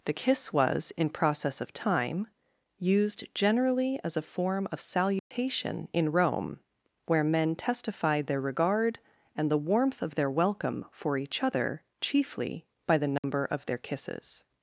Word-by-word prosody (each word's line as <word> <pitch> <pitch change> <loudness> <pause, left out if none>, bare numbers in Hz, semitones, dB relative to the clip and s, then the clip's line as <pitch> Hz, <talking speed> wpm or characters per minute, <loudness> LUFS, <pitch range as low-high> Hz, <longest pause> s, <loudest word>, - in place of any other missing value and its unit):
The 150 - 0
kiss 255 - +1
was, 140 +2 +2
in 160 -2 +1
process 150 -3 0
of - - -7
time, 160 - 0 0.5
used 200 +3 +2
generally 255 +5 +3
as 165 - -3
a 155 - -1
form 190 +4 -2
of - - -6
salutation 195 +7 -1
in 165 -3 +2
Rome 175 -1 +1 0.5
where 160 -2 +4
men 160 +1 +2
testified 180 - -1
their 140 -2 0
regard 195 - +1 0.4
and 155 0 0
the 150 - +5
warmth 220 - +1
of 155 - -3
their 145 -2 +1
welcome 175 +8 0
for 145 -4 -2
each 140 - -3
other 265 - 0 0.2
chiefly 280 - -1 0.2
by 160 -2 +5
the 145 - 0
number 140 0 -1
of 145 0 -4
their 125 - -3
kisses. - - -8
165 Hz, 150 wpm, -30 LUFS, 150-210 Hz, 0.5 s, the